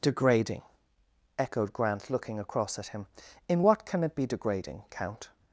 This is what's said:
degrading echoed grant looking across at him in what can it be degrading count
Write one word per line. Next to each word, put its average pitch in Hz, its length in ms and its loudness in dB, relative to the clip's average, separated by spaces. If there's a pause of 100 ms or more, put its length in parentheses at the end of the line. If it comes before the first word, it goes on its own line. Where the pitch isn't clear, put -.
degrading 123 600 4 (720)
echoed 120 360 0
grant 104 360 -2
looking 113 300 -4
across 104 400 -2
at 101 80 -10
him 104 180 -10 (420)
in 175 180 2
what 208 220 4
can 175 200 0
it 156 100 -4
be 135 120 0
degrading 98 640 -4
count - 380 -8 (240)